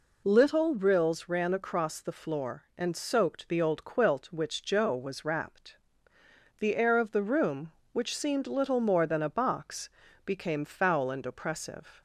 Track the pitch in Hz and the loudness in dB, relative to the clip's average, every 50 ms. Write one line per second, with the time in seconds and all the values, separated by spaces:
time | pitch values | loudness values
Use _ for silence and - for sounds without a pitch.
0 | _ _ _ _ _ 196 202 226 277 294 - 311 320 330 294 202 190 196 196 175 | _ _ _ _ _ 6 6 6 6 6 4 0 0 0 -2 2 2 4 4 4
1 | 165 160 165 - - - 175 175 175 175 185 190 190 - - 175 165 - - - | 4 2 0 -4 -6 -4 -2 -2 0 0 -2 -4 -4 -4 -2 -2 -2 -2 -6 -8
2 | _ - 160 - - 165 156 147 135 120 123 151 _ _ _ - 175 175 165 - | _ -10 -12 -10 -8 -6 -4 -4 -4 -6 -8 -10 _ _ _ -4 -4 -4 -4 -4
3 | - - - 233 196 156 - - - _ 175 165 165 156 156 - _ - - - | -6 0 2 2 2 2 0 -6 -8 _ 0 0 2 0 0 -2 _ -6 0 4
4 | 233 185 143 135 - - - 156 156 - - - _ - 196 208 220 175 127 127 | 4 4 4 2 -4 -12 -4 -4 -4 -4 -4 -10 _ -2 0 0 2 0 -2 -4
5 | 123 135 131 - - 151 160 156 - - _ - _ - - _ _ _ _ _ | -6 -8 -10 -6 -4 -2 -2 -2 -4 -6 _ -20 _ -20 -20 _ _ _ _ _
6 | _ _ _ _ _ - - _ _ _ _ _ 208 214 - - 233 233 233 233 | _ _ _ _ _ -20 -20 _ _ _ _ _ -2 0 2 2 4 4 4 4
7 | 233 220 - 208 202 202 262 320 285 170 139 135 160 160 _ _ _ _ _ - | 2 2 0 -2 0 2 2 2 2 0 -2 -4 -8 -12 _ _ _ _ _ -4
8 | 240 - - - - 294 285 277 254 254 240 269 277 269 262 247 233 214 190 170 | -4 -4 -6 -4 -2 0 0 0 -2 -2 -2 -2 0 0 0 0 2 4 4 4
9 | 165 151 160 156 156 151 _ 226 254 240 165 139 - - - - - - _ _ | 2 2 0 -2 -2 -2 _ -2 -2 -2 -2 -4 -8 -14 -14 -14 -14 -14 _ _
10 | - - - _ _ - 196 185 - 190 156 147 147 - - - 190 185 170 147 | -20 -20 -20 _ _ -6 -6 -4 -4 -4 -4 -4 -4 -8 -2 0 2 2 4 2
11 | 131 127 131 135 123 127 123 - - 165 156 - - - - - - - - - | 0 -2 -4 -6 -8 -10 -10 -6 -6 -6 -6 -6 -10 -12 -12 -14 -16 -20 -20 -20